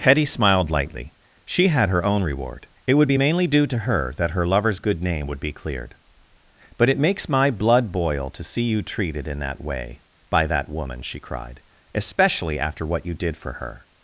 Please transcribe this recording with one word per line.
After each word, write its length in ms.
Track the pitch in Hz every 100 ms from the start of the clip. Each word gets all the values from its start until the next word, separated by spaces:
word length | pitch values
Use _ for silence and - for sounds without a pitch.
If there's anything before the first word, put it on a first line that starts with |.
Hetty 240 | 131 139
smiled 460 | 147 - 101 95 80
lightly. 420 | 76 71 62 58 _ _ _
She 220 | - - 180
had 220 | 147 98
her 140 | 90
own 200 | 95 104
reward. 420 | 85 67 65 60 - _ -
It 80 |
would 140 | 143 147
be 100 |
mainly 320 | 135 139 175 175
due 180 | 147
to 140 | 147 120
her 340 | 104 92 65 64
that 180 | 85 90
her 100 | 87
lover's 320 | 98 107 95
good 220 | 107 87
name 260 | 90 80 71
would 140 | 69
be 120 | 76
cleared. 420 | - 80 65 57 - _ _ _ _ _ _ - -
"But 140 | 120
it 80 | 135
makes 320 | 156 196 -
my 180 | 135 139
blood 420 | 104 107 123 113
boil 380 | 90 82 71 67
to 140 | -
see 220 | 87 -
you 180 | 120 110
treated 440 | - - 87 73 73
in 120 | 71
that 200 | 69 69
way 440 | 71 67 58 60 _ _ _
by 160 | 87
that 240 | 78 76 65
woman," 320 | 78 69 62
she 180 | - -
cried, 440 | - 60 58 - _ _ _
"especially 640 | 104 - - 185 - 82 73
after 260 | 76 -
what 220 | 78 82
you 80 | 87
did 240 | 80 87 76
for 160 | 65 -
her. 240 | 60 55 _ _